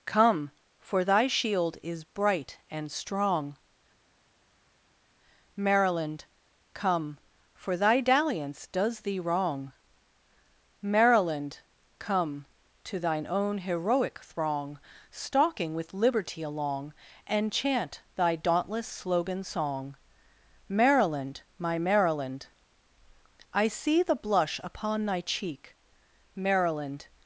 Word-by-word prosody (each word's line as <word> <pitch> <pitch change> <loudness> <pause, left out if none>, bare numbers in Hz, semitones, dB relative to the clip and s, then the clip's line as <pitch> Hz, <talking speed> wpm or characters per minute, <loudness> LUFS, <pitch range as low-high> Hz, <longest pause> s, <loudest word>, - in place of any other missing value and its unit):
Come! 215 -10 +4 0.3
for 190 -2 0
thy 200 +6 +5
shield 195 -10 +1
is 165 -1 -7
bright 200 -7 -1
and 155 -1 -7
strong, 175 -7 -1 2.0
Maryland! 185 -6 +1 0.5
Come! 165 -7 -1 0.3
for 185 -2 -4
thy 220 +7 +5
dalliance 255 - +1
does 215 +4 -1
thee 200 -2 -3
wrong, 170 -6 -2 1.1
Maryland! 205 -9 +4 0.4
Come 155 -8 -2 0.4
to 190 -4 -5
thine 160 -3 -1
own 200 +2 -1
heroic 190 +8 0
throng 145 -3 -4 0.3
Stalking 270 - 0
with 165 +2 -6
Liberty 215 -6 +1
along, 145 -1 -5 0.3
And 215 0 0
chant 265 +1 -1
thy 170 -2 +2
dauntless 180 +7 0
slogan 185 +1 -2
song, 140 -6 -4 0.7
Maryland, 195 - +3 0.2
my 170 -1 -1
Maryland! 160 -8 +1 1.1
I 205 +2 +4
see 305 +10 +2
the 320 -3 +2
blush 200 - +1
upon 215 +4 -3
thy 185 -3 -1
cheek, 165 -6 -5 0.6
Maryland 170 -7 0
180 Hz, 95 wpm, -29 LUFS, 155-210 Hz, 2.0 s, thy